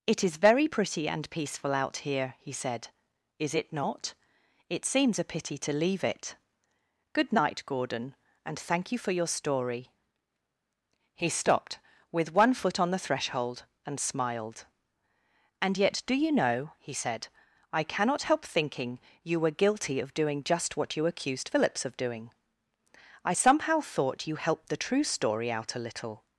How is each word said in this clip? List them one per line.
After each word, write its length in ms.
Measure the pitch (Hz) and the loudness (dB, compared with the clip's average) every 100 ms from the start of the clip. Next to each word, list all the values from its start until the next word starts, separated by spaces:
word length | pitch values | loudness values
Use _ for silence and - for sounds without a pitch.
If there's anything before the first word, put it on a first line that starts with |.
| - | 0
"It 160 | 214 | 2
is 140 | 190 156 | 0 6
very 300 | 208 247 311 | 6 8 4
pretty 420 | - 190 - 151 | 2 0 -2 -2
and 220 | 160 151 | -4 -4
peaceful 440 | 165 143 - 143 | -6 -6 -4 -2
out 240 | 139 135 - | 0 0 -4
here," 380 | 147 135 131 - | -4 -2 -2 -8
he 160 | - | -12
said, 340 | 127 135 117 - _ _ _ _ _ | -6 -6 -6 -10 _ _ _ _ _
"is 160 | 151 | -2
it 180 | 156 - | -2 -4
not? 420 | 151 123 - - - _ _ _ _ _ | -4 -4 -4 -12 -14 _ _ _ _ _
It 160 | 180 - | -6 0
seems 340 | 262 277 180 | 2 2 2
a 60 | 165 | -2
pity 320 | 165 - 143 | -6 -8 -6
to 160 | - | -2
leave 300 | 147 175 190 | 0 0 0
it. 320 | 120 - - - _ _ _ _ _ _ _ | -2 -4 -10 -16 _ _ _ _ _ _ _
Good 200 | - 277 | -2 2
night, 320 | 208 151 - - | 2 2 -2 -4
Gordon, 500 | 131 127 117 127 - _ _ - | -4 -2 -4 -6 -12 _ _ -10
and 120 | 156 | -10
thank 340 | - 175 180 | -2 -2 -2
you 60 | 240 | -6
for 140 | - | -2
your 160 | 175 165 | -2 -2
story." 640 | - 151 135 123 120 123 _ _ _ _ _ _ _ _ _ _ _ _ | -2 -2 -2 -2 -6 -10 _ _ _ _ _ _ _ _ _ _ _ _
He 140 | - 170 | -4 -2
stopped, 520 | - - 143 - - _ _ _ | 0 2 2 0 -16 _ _ _
with 200 | 170 160 | -2 2
one 220 | 170 233 | 6 6
foot 260 | 247 185 190 | 6 0 2
on 120 | 175 | 0
the 120 | 180 | 0
threshold, 600 | - 135 - 135 123 123 - _ - | 0 -2 0 -2 -2 -6 -16 _ -8
and 140 | 139 | -4
smiled. 680 | - 143 123 117 110 113 - _ _ _ _ _ _ _ _ _ | -4 -2 -2 -2 -8 -12 -20 _ _ _ _ _ _ _ _ _
"And 160 | 190 190 | 0 4
yet, 260 | 202 - - | 2 2 -2
do 80 | |
you 180 | 269 320 | 0 4
know," 400 | 277 127 120 151 - | 4 4 2 -4 -14
he 160 | - | -10
said, 340 | - 127 113 - _ _ _ _ | -6 -4 -6 -10 _ _ _ _
"I 100 | 160 | -4
cannot 380 | 156 - 220 294 | -2 0 0 0
help 240 | - 311 - | 2 0 2
thinking 540 | 170 151 - 123 123 - _ | -2 0 -4 -6 -8 -14 _
you 160 | 165 170 | -4 0
were 260 | 160 151 | 0 4
guilty 360 | 202 214 - 131 | 2 2 -2 -2
of 140 | 131 | -2
doing 300 | - 151 143 | 0 0 0
just 340 | 135 170 - - | 0 0 0 -4
what 180 | 131 - | -4 0
you 120 | 160 | -2
accused 420 | - 143 131 - | -2 -6 -4 0
Phillips 380 | 294 220 - | 2 2 0
of 120 | 131 - | -8 -4
doing. 340 | 123 117 113 _ _ _ _ _ _ - - - | -4 -4 -12 _ _ _ _ _ _ -20 -20 -6
I 80 | - | -2
somehow 480 | 180 254 302 - 320 | 6 6 6 4 0
thought 480 | - - 131 - 160 | 0 0 0 -2 -6
you 80 | |
helped 340 | 156 - 156 _ | -2 0 -2 _
the 140 | 147 | -6
true 220 | - 269 | 0 0
story 480 | 294 - 117 107 120 | 0 0 0 0 -2
out 240 | 113 113 123 | -4 -6 -8
a 80 | |
little. 400 | 117 - 117 107 _ | -8 -8 -10 -12 _